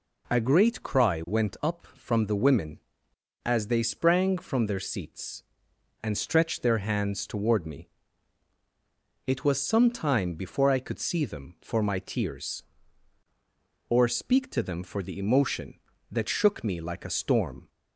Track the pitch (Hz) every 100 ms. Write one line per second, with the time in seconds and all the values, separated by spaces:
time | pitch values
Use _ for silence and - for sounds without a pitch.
0 | _ _ _ 123 117 156 233 - - 135
1 | 110 82 82 110 107 - 156 175 - -
2 | - 117 101 104 127 123 80 76 _ _
3 | _ _ _ _ 123 120 104 117 117 -
4 | 165 180 190 180 - 127 107 95 - 104
5 | 78 - - - _ _ _ _ _ _
6 | 113 104 - 165 165 - 123 113 101 104
7 | 101 98 - 104 107 110 80 71 - _
8 | _ _ _ _ _ _ _ _ _ _
9 | _ _ - 135 143 135 - 226 240 240
10 | 156 123 90 82 92 - 139 135 - 113
11 | - 175 131 73 69 - - 113 104 95
12 | - 131 92 67 - - _ _ _ _
13 | _ _ _ _ _ _ _ _ _ 120
14 | 120 - - 262 262 - 95 87 90 101
15 | 90 90 98 131 139 - 69 - _ _
16 | _ 110 110 - 208 202 110 85 82 87
17 | - - - 120 82 64 58 _ _